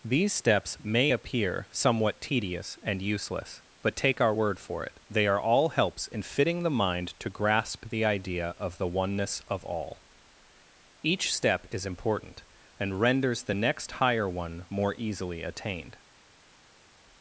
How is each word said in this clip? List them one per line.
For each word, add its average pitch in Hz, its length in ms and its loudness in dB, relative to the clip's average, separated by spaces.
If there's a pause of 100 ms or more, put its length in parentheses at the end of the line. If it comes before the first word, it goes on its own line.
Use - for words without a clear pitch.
These 151 300 2
steps - 480 2
may 120 320 4
appear 104 600 0
somewhat 110 500 2
tedious 92 600 -4
and 98 200 -2
useless, 101 600 -4 (180)
but - 160 0
take 135 240 2
our 113 120 4
word 107 300 0
for 82 240 -6
it, - 160 -12 (100)
they 104 160 4
are 101 140 4
all 131 300 4
helps - 380 0
in 107 140 -6
fitting 170 420 0
the 170 60 0
mind 90 500 0
to 104 100 -6
grasp 107 580 0
the 110 160 -2
idea 92 540 0
of 92 200 -6
the 92 100 0
Oneness 98 600 -2
of 95 160 -4
All. 85 380 -8 (1000)
Each 175 320 0
step - 400 0
is 98 120 -6
important, 98 580 -4 (340)
and 98 220 -2
renders 127 440 2
the 104 100 -2
next 110 400 -2 (100)
higher 117 260 2
one 87 400 -6
more 101 300 0
easily 92 460 -4
attained. 85 520 -8 (1200)